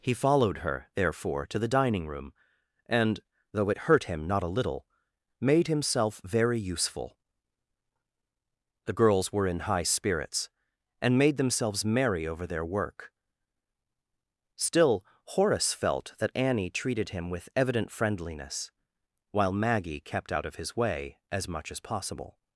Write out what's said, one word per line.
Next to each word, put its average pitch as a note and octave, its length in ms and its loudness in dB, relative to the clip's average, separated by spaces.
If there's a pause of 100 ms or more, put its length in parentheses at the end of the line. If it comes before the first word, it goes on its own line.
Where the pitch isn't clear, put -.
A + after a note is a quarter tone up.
He B2 140 0
followed C3+ 440 4
her, C#2 360 -4
therefore, D#2 500 0
to - 140 -6
the A2+ 80 -2
dining A#2 400 0
room, C#2+ 260 -10 (540)
and, A2 320 2 (340)
though G2+ 160 0
it - 200 -2
hurt D#3+ 160 6
him D#2+ 220 -4
not G2 180 0
a F2 100 -4
little, D2 320 -4 (540)
made D#3 260 4
himself C3+ 560 0
very A#2 360 2
useful. E2+ 580 -6 (1700)
The A2 80 -4
girls G2+ 400 6
were G2+ 140 2
in F2 140 0
high F#2 220 0
spirits, - 680 -2 (520)
and B2 180 4
made C#3+ 180 4
themselves A#2 480 -2
merry G#2+ 420 0
over E2 180 -6
their E2+ 180 -4
work: F2+ 480 -6 (1400)
still C3+ 480 4 (280)
Horace F#3 420 2
felt C#2+ 460 -2
that G#2+ 160 -2
Annie B2 340 0
treated A2+ 400 -4
him F2 220 -6
with F2 260 -8
evident B2 340 0
friendliness, E2+ 800 -4 (600)
while G2 200 2
Maggie G2 500 0
kept - 300 -6
out D#2 140 -2
of D#2 120 -8
his - 200 -8
way D#2 400 -4 (140)
as F#2+ 180 -4
much D#2+ 220 -8
as - 100 -12
possible. - 560 -8 (200)